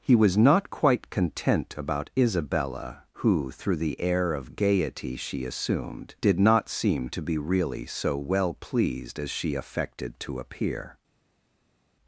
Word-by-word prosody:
He 125 Hz, -, +6 dB
was 105 Hz, -4 st, +5 dB
not 145 Hz, -, +6 dB
quite 130 Hz, -5 st, +2 dB
content 90 Hz, -6 st, 0 dB
about 70 Hz, 0 st, -3 dB
Isabella, 80 Hz, -, 0 dB
who, 65 Hz, -2 st, +1 dB
through 95 Hz, +4 st, -2 dB
the 80 Hz, -1 st, -3 dB
air 90 Hz, -1 st, +1 dB
of 70 Hz, -4 st, -7 dB
gaiety 90 Hz, -10 st, 0 dB
she 65 Hz, 0 st, -5 dB
assumed, 65 Hz, -, -4 dB
did 100 Hz, -3 st, +4 dB
not 110 Hz, +2 st, +5 dB
seem 65 Hz, -, 0 dB
to -, -, -5 dB
be 80 Hz, -2 st, -2 dB
really 85 Hz, +3 st, -1 dB
so 70 Hz, -, -2 dB
well 90 Hz, +4 st, 0 dB
pleased 65 Hz, +3 st, -2 dB
as 75 Hz, -1 st, -4 dB
she -, -, -2 dB
affected -, -, -5 dB
to 65 Hz, -3 st, -6 dB
appear. 65 Hz, -, -5 dB
85 Hz, 145 wpm, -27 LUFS, 70-100 Hz, -, He